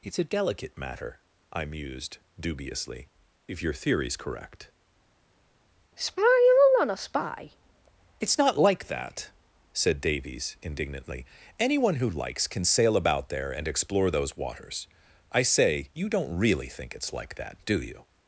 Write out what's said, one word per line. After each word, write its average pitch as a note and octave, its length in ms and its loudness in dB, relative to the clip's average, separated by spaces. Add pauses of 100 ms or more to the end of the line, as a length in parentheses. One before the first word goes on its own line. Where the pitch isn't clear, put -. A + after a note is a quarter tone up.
"It's - 160 -4
a E3+ 140 -2
delicate F#3+ 460 -4
matter," B1 400 -8 (340)
I E2 120 -4
mused, C#2+ 520 -10 (220)
dubiously, C2+ 680 -6 (380)
"if F2+ 140 -10
your D#2+ 120 0
theory's D2 440 -2
correct. - 540 -12 (1200)
Spying - 300 -2 (520)
on C#4+ 120 2
a F#3+ 60 -2
spy," - 560 -4 (680)
"It's - 160 0
not C#4 220 4
like F#3 300 4
that," - 420 -8 (420)
said D2 300 0
Davies, C#2 580 -4
indignantly. C#2+ 640 -8 (340)
"Anyone B3+ 360 2
who B2 160 0
likes C2 360 -4
can F2+ 200 -4
sail A2+ 320 4
about D2+ 320 0
there C#2 200 -4
and D2+ 160 -6
explore F#2+ 440 0
those C#2+ 260 -2
waters. - 520 -10 (440)
I B2 80 2
say, E2 540 2
you G3 160 -6
don't D#2+ 260 -2
really F2 320 2
think - 260 -14
it's - 200 -10
like - 220 -10
that, - 280 -12
do G#2+ 160 0
you?" B1 240 -12 (240)